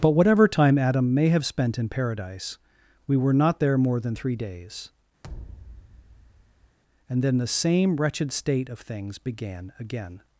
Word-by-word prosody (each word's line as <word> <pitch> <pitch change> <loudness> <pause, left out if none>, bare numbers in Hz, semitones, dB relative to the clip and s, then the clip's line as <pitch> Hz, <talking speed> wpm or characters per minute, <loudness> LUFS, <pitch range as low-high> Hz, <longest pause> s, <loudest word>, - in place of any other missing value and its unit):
But 155 -1 +6
whatever 215 +7 +6
time 145 -6 +4
Adam 130 -1 +1
may 155 +4 +3
have 165 -4 +2
spent 125 -4 -2
in 115 -2 -3
Paradise, 105 -5 -6 0.5
we 140 -1 +2
were 135 +1 +2
not 160 +4 +3
there 140 -3 +2
more 130 -2 +2
than 120 -1 -5
three 125 +3 -5
days, 90 -6 -11 2.2
and 125 +1 -1
then 130 -2 +2
the 120 -1 -2
same 175 +5 +2
wretched 150 -1 -2
state 130 -3 -2
of 115 -3 -12
things 100 -2 -11
began 100 -7 -10
again. 105 -5 -11
130 Hz, 155 wpm, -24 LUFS, 110-145 Hz, 2.2 s, But